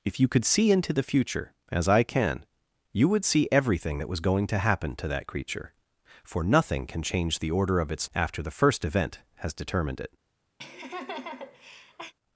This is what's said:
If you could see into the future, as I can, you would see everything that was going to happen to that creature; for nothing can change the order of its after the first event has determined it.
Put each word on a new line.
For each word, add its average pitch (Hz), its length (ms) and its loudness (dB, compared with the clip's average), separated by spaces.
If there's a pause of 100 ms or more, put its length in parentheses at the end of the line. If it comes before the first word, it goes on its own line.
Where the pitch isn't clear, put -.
If - 160 -4
you 131 80 6
could 123 180 2
see 214 260 4
into 185 220 2
the 139 100 0
future, - 500 -2 (180)
as 82 160 2
I 104 140 6
can, 107 420 0 (480)
you 113 160 4
would 202 160 2
see - 280 2
everything 98 480 2
that 69 100 -6
was 87 120 -4
going 95 260 2
to - 120 -2
happen 87 360 -2
to - 140 -6
that 71 180 -4
creature; - 460 -8 (500)
for 82 220 -4
nothing 90 420 2
can 82 160 -6
change 85 380 -2
the 80 100 -2
order 92 300 2
of 78 100 -4
its - 240 -6
after 85 260 -2
the 76 160 -8
first - 260 2
event 80 360 0 (160)
has - 180 -6
determined 76 460 -4
it. - 120 -10 (2250)